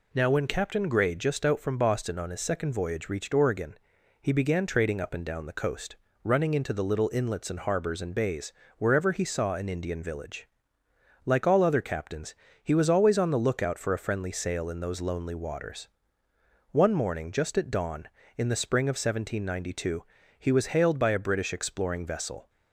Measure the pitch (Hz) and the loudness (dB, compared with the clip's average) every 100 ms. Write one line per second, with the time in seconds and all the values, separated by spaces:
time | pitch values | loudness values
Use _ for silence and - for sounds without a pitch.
0 | _ 131 127 143 139 - 202 214 190 113 | _ 0 4 4 2 0 0 0 2 4
1 | 95 85 135 - 147 147 - 127 120 104 | 4 2 -2 0 0 0 -2 2 2 2
2 | - 87 87 90 - 165 156 117 87 82 | -2 -6 -6 -6 -4 -2 -2 -2 -2 -2
3 | - 98 - 139 143 95 76 - _ _ | -4 -6 0 4 4 2 -6 -12 _ _
4 | _ _ - 139 139 165 190 123 110 104 | _ _ 0 0 2 0 2 2 2 0
5 | - 87 82 82 76 - 104 - - - | -4 -6 -6 -6 -8 -4 -4 -4 -12 -16
6 | _ _ 104 131 160 151 131 101 98 104 | _ _ 0 2 2 0 0 -2 0 2
7 | 110 123 123 95 - 90 - 95 85 82 | 2 0 -2 -4 -6 -6 -2 -2 -2 -6
8 | 87 101 107 76 - _ _ _ 110 139 | -4 -2 -2 -4 -10 _ _ _ 2 4
9 | 190 180 180 - 104 90 98 90 87 82 | 2 -2 -4 -2 -2 -2 -4 -4 -4 -6
10 | 82 73 - - - _ _ _ _ _ | -6 -8 -10 -16 -18 _ _ _ _ _
11 | _ _ - 131 175 190 175 143 - 82 | _ _ 0 2 4 6 6 2 0 -6
12 | - 78 90 - _ _ - 156 160 175 | -6 -12 -12 -16 _ _ 2 4 6 6
13 | 214 202 175 139 120 123 87 85 - 90 | 6 6 2 2 2 2 -2 -2 -2 -2
14 | - 98 92 - 90 87 82 85 87 90 | -2 -2 -4 -4 -2 -2 -4 -4 -4 -4
15 | 87 87 87 85 80 71 - - - _ | -2 -2 -4 -6 -6 -8 -10 -14 -18 _
16 | _ _ _ _ _ _ _ 135 202 190 | _ _ _ _ _ _ _ 4 4 4
17 | 104 82 80 117 156 - 131 98 85 78 | 0 -2 -4 -4 -2 -2 -2 -2 -2 -6
18 | - _ - - 120 117 - 127 135 131 | -12 _ -16 -4 -2 -2 0 0 0 0
19 | 117 110 107 110 98 92 90 - 92 82 | -2 -2 -4 -4 -4 -4 -6 -4 -4 -4
20 | - _ _ _ 135 131 - 160 170 147 | -8 _ _ _ 2 2 2 2 2 4
21 | 117 104 98 98 92 90 - - 92 87 | 2 2 2 0 0 -4 -6 -4 -2 -2
22 | 85 78 - - _ _ _ | -4 -6 -8 -10 _ _ _